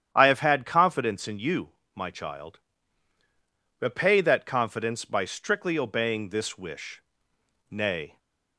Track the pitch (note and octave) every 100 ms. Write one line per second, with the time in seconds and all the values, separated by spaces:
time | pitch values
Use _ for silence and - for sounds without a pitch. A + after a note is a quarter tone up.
0 | _ - C3+ C3+ D3+ C#3+ A#2+ E3 F3+ D3
1 | A#2 G2+ - G#2 B2+ E3+ - _ _ -
2 | F2+ - D#2 C#2+ D#2 _ _ _ _ _
3 | _ _ _ _ _ _ _ _ B2 -
4 | F3+ G3+ E3 B2+ - B2+ A2 A2+ A2+ A#2
5 | - G#2 F#2+ - - G3+ F#3 D#3+ A#2+ A#2
6 | A2+ A2 G2+ G#2+ A2 - F2+ C#2+ - -
7 | _ _ _ _ _ _ _ G#2 G#2 F2
8 | D2 _ _ _ _